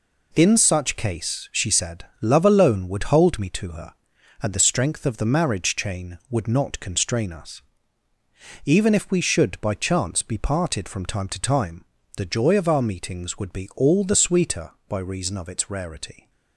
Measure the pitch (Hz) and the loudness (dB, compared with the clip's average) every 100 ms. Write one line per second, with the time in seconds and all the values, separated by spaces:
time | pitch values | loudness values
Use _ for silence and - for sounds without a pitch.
0 | _ _ _ - 180 226 - 156 131 - | _ _ _ 4 6 6 4 2 0 -4
1 | 107 85 - - - - 113 - 85 85 | -4 -4 -8 -10 -8 -6 -2 -2 -4 -14
2 | - _ 110 147 196 202 170 101 90 98 | -20 _ 2 4 6 6 6 4 -2 -4
3 | - 151 175 - 95 - 90 80 - _ | 2 4 4 2 -6 -6 -8 -10 -14 _
4 | _ _ _ _ 113 95 - 123 139 151 | _ _ _ _ -6 0 0 2 0 0
5 | 139 110 110 147 160 98 - - 104 90 | -4 0 0 2 2 0 -2 -4 -6 -8
6 | 90 87 _ 117 107 123 135 - - 87 | -10 -14 _ -4 0 0 0 -6 -6 -4
7 | - 117 101 80 - - _ _ _ _ | -2 -2 -2 -8 -16 -20 _ _ _ _
8 | _ _ _ _ - - - 180 220 208 | _ _ _ _ -20 -10 2 4 6 2
9 | - 185 - - 117 - 107 104 - 175 | 2 -2 2 2 2 0 -4 -2 0 0
10 | 90 - - 110 - 151 180 - - 98 | 0 -6 -6 -4 0 0 -2 -4 -6 -8
11 | 90 101 95 - - 139 92 85 _ _ | -6 -6 -6 -6 0 0 0 -8 _ _
12 | _ - 92 113 135 208 170 147 120 90 | _ -8 -4 0 2 2 2 0 0 -4
13 | - 90 87 - 98 98 95 - 135 190 | -8 -8 -8 -8 -8 -8 -10 2 4 4
14 | 190 196 - 175 175 90 78 _ _ 98 | 2 2 4 2 2 -4 -10 _ _ -6
15 | 92 95 92 98 87 92 - 98 87 76 | -6 -6 -6 -6 -8 -8 -6 -6 -8 -12
16 | - - _ _ _ | -16 -16 _ _ _